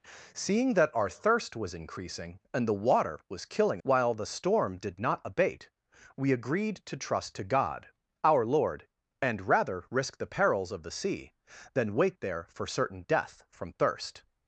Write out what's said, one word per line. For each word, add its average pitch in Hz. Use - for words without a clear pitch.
Seeing 240
that 165
our 104
thirst -
was 98
increasing 85
and 120
the 110
water 104
was 87
killing 170
while 127
the 107
storm 151
did 98
not 139
abate, -
we 135
agreed 165
to 147
trust -
to 107
God, 95
Our 147
Lord, 113
and 110
rather 107
risk 131
the 107
perils 110
of 85
the 80
sea 98
than 107
wait 180
there 85
for -
certain 95
death -
from 90
thirst. -